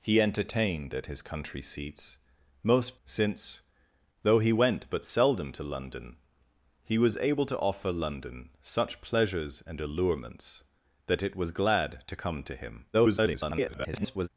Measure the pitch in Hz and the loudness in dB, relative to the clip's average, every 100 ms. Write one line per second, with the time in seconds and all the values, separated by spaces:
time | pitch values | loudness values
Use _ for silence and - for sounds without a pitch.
0 | - 110 107 101 98 113 107 80 69 64 | 4 4 4 0 -4 0 0 -2 -6 -8
1 | - 71 - 78 73 69 - - 71 - | -6 -10 -8 -8 -8 -6 -6 -6 -8 -8
2 | - - _ _ _ _ 107 127 117 - | -10 -10 _ _ _ _ 2 2 2 -8
3 | - - 107 101 - - _ _ _ _ | -8 0 0 0 -4 -4 _ _ _ _
4 | _ _ 107 110 113 110 123 95 - 87 | _ _ 4 6 6 4 4 2 -4 -4
5 | - - 135 110 71 - 73 69 67 62 | 0 4 4 2 -4 -6 -6 -6 -8 -12
6 | 60 - _ _ _ _ _ _ - 113 | -14 -20 _ _ _ _ _ _ -2 4
7 | 117 107 139 143 139 131 98 95 95 85 | 4 4 0 0 0 0 -2 0 -2 -2
8 | 78 71 64 62 62 _ - - 113 - | -2 -4 -10 -12 -16 _ -2 0 0 -4
9 | - 113 107 92 76 - - 80 73 78 | -2 2 2 0 -4 -8 -10 -6 -4 0
10 | 92 78 60 64 - - _ _ _ _ | 2 2 -4 -10 -8 -8 _ _ _ _
11 | - 90 98 92 85 80 101 104 73 67 | -2 0 0 -2 -4 0 2 2 0 -6
12 | - - 90 76 67 67 58 55 - 110 | -12 -6 -4 -4 -8 -10 -12 -12 0 6
13 | 113 101 110 71 78 80 - - - - | 6 6 2 2 -2 -2 -2 -4 -6 -2
14 | 101 95 87 | -2 -2 -4